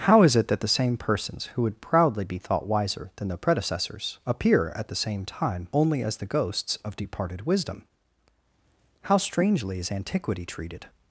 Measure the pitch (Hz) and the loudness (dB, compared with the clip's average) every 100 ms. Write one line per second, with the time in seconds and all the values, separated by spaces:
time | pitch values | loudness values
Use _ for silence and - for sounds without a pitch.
0 | - 220 170 117 107 110 110 - 127 120 | 8 8 8 6 4 0 0 0 0 -2
1 | - 104 - - - - 113 104 - 165 | 0 -2 -2 -10 -8 -2 -2 -2 2 4
2 | 160 101 95 90 - - 101 107 101 - | 4 2 -6 -6 -2 -2 2 0 0 -6
3 | - - 98 87 - 151 - 87 - - | -10 -8 -6 -2 2 0 0 -4 -6 -8
4 | - - - - 226 208 82 - 110 104 | -10 -8 -4 0 4 4 2 -4 -6 -4
5 | 110 101 95 - 143 90 90 143 160 147 | -4 -4 -6 -4 -4 -4 -2 2 2 0
6 | 110 - 98 147 98 - - - 107 - | -4 -6 -4 -2 -2 -4 -6 -8 -8 -8
7 | 101 - 90 90 123 190 147 - _ _ | -8 -6 -6 -6 -2 -2 -2 -10 _ _
8 | _ _ _ _ _ _ _ _ _ _ | _ _ _ _ _ _ _ _ _ _
9 | - 196 - - 196 190 98 92 90 98 | 2 2 2 0 2 2 0 -4 -4 -4
10 | - 185 - 90 87 - 82 80 - _ | -4 -4 -2 -4 -6 -8 -10 -10 -16 _
11 | _ | _